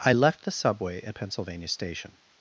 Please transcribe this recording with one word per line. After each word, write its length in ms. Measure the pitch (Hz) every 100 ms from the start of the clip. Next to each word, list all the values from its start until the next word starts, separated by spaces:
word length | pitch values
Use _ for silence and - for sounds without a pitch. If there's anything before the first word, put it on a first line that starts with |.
I 100 | 131
left 340 | 120 147 -
the 60 | -
subway 500 | - 123 107 90 90
at 160 | 107
Pennsylvania 540 | - 98 - 92 87 85
Station. 500 | - 90 82 - _ _ _